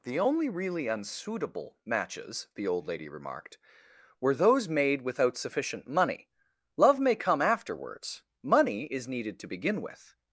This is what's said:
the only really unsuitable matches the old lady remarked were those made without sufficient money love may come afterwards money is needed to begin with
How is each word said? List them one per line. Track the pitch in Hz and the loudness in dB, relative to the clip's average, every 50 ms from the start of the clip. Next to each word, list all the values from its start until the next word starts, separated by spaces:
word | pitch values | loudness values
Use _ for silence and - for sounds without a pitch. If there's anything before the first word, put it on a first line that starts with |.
| _ | _
the | 127 123 156 | -4 -2 0
only | 196 254 302 330 320 269 | 2 2 2 2 0 -2
really | 190 175 190 185 175 170 139 | -2 -4 -4 -4 -4 -2 -2
unsuitable | 113 113 107 101 - - - - 208 226 220 151 92 - 87 73 - _ _ _ | -2 -2 -2 -4 -8 -10 -10 -8 -8 -4 -4 -6 -6 -6 -10 -10 -10 _ _ _
matches | 110 117 107 92 - - - - - 110 - - _ _ | -2 -2 -2 -2 -4 -8 -12 -10 -8 -10 -10 -10 _ _
the | - 104 | -4 0
old | 95 90 87 76 | 0 0 0 0
lady | 87 85 80 80 | -4 -6 -6 -6
remarked | 73 71 73 69 69 65 71 - - - _ _ - - - - - - - - _ _ _ | -10 -12 -10 -10 -8 -10 -10 -12 -16 -20 _ _ -20 -20 -20 -20 -20 -20 -20 -20 _ _ _
were | 127 135 139 | 0 0 2
those | 120 170 220 254 269 220 | 6 6 6 6 6 2
made | 165 160 151 143 139 143 135 | 0 0 2 2 2 2 0
without | 123 127 123 - 131 123 123 | -2 -4 2 2 2 2 2
sufficient | - - 127 - 143 131 - - 95 - | -2 -8 -4 -4 -4 -4 -4 -8 -8 -8
money | - 139 180 180 131 85 - - _ _ _ _ _ _ _ _ _ _ | -2 2 2 2 2 0 -6 -10 _ _ _ _ _ _ _ _ _ _
love | - 185 262 277 262 | 6 6 6 8 6
may | 269 262 226 | 4 2 2
come | 214 - 185 165 139 | 2 2 0 2 4
afterwards | 147 190 226 - - - 90 67 67 60 - - - - - - _ _ _ _ | 4 2 2 0 -2 -8 -8 -8 -8 -12 -12 -12 -12 -14 -14 -14 _ _ _ _
money | - 135 196 294 - - 107 104 143 | 0 4 6 6 6 4 0 -4 -4
is | 151 135 131 117 | -4 -6 -6 -6
needed | 123 131 120 107 107 95 - | -4 -6 -4 -4 -6 -8 -8
to | - | -10
begin | 87 95 90 113 180 214 170 | -10 -8 -4 -2 -2 -2 -2
with | 92 - - - - - _ _ _ _ | -6 -8 -12 -16 -20 -20 _ _ _ _